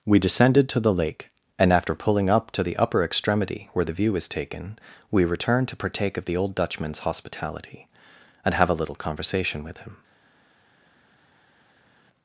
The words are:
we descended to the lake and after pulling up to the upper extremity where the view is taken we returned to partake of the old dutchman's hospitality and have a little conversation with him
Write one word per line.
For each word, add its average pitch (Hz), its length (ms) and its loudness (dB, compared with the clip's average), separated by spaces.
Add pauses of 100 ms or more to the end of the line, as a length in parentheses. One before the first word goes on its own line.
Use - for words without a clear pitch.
we 104 120 6
descended 127 520 6
to 123 100 0
the 110 140 4
lake 82 360 -4 (300)
and 92 120 6
after 87 220 4
pulling 101 360 0
up 110 220 2
to - 120 -2
the 87 140 -4
upper 107 260 0
extremity 95 720 -2
where 90 120 0
the 82 80 -4
view 101 220 0
is 85 120 -2
taken 82 520 -8 (320)
we 95 120 4
returned 117 440 0
to - 80 -12
partake 98 420 -4
of 87 80 -8
the 87 100 -4
old 98 200 -2
dutchman's 80 440 -4
hospitality - 880 -8 (560)
and 90 120 0
have 87 140 4
a 87 40 2
little 78 220 -4
conversation 82 680 -6
with 78 140 -14
him - 200 -20 (2250)